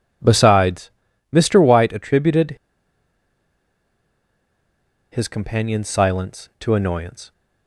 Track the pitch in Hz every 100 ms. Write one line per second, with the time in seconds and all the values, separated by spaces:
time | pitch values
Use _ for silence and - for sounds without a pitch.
0 | _ _ 117 113 113 98 92 90 - _
1 | _ _ _ 151 170 208 143 120 117 104
2 | - 139 156 160 156 131 _ _ _ _
3 | _ _ _ _ _ _ _ _ _ _
4 | _ _ _ _ _ _ _ _ _ _
5 | _ - 113 117 98 110 113 110 101 -
6 | 95 92 92 - - _ - 107 92 85
7 | 85 - - _ _ _